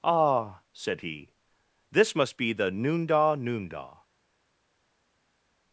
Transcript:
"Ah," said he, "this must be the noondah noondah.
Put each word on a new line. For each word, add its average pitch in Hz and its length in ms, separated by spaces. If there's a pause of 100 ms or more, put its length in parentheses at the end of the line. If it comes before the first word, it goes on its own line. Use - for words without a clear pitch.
"Ah," 139 580 (120)
said - 280
he, 78 340 (580)
"this 208 240
must 143 220
be 113 160
the 98 180
noondah 151 640
noondah. 101 600 (1800)